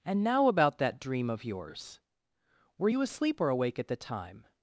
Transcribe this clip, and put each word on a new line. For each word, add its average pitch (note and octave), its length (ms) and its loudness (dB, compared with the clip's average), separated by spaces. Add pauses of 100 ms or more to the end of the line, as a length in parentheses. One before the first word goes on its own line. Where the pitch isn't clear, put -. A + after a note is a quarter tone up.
And G3 200 0
now C4 240 4
about E3 320 4
that B2 200 0
dream B2+ 300 -2
of A2+ 160 -6
yours. F2+ 540 -10 (760)
Were G3 120 2
you B3 140 2
asleep D4+ 400 -2
or D3+ 80 2
awake B2+ 300 0
at A#2+ 100 -6
the B2 80 -2
time?" G2 500 -10 (160)